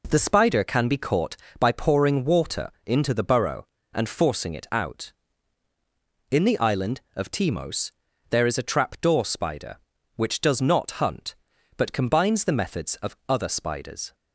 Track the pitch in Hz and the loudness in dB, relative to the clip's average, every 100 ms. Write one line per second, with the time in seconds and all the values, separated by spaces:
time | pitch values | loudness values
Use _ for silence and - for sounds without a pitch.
0 | - 156 - 202 226 120 95 127 120 135 | 2 0 4 4 4 2 0 0 0 -2
1 | - 95 80 - - - 120 - - 143 | 0 -2 -2 -8 -20 0 2 2 2 4
2 | 143 139 127 175 160 - - _ - 127 | 4 2 2 2 2 -6 -8 _ 0 0
3 | 143 110 98 123 92 58 - _ _ - | 2 0 2 2 2 -4 -14 _ _ -4
4 | 113 - 160 113 - 78 - 113 92 - | -4 2 0 2 -6 -8 -4 -4 -4 -10
5 | - _ _ _ _ _ _ _ _ _ | -18 _ _ _ _ _ _ _ _ _
6 | _ _ _ 143 202 220 113 98 95 127 | _ _ _ 2 2 2 0 0 -2 -6
7 | _ - 98 - 185 87 67 - - _ | _ -10 -8 -2 -2 -2 -6 -8 -10 _
8 | _ _ _ 117 120 120 120 147 131 - | _ _ _ 2 2 0 -2 -2 -2 0
9 | 165 156 107 - 80 76 - - _ _ | 2 2 0 -4 -6 -6 -12 -16 _ _
10 | _ - 113 - 156 123 131 170 - - | _ -4 -2 0 0 2 2 2 -2 -4
11 | 123 - - - _ _ _ - 120 - | -4 -4 -14 -18 _ _ _ -4 -2 0
12 | 123 156 196 220 - 135 90 87 78 - | 2 2 2 0 0 0 -2 -6 -8 -8
13 | 107 - - 131 92 - 80 73 73 - | -8 -10 -4 -2 -2 -4 -6 -8 -10 -12
14 | - _ _ | -12 _ _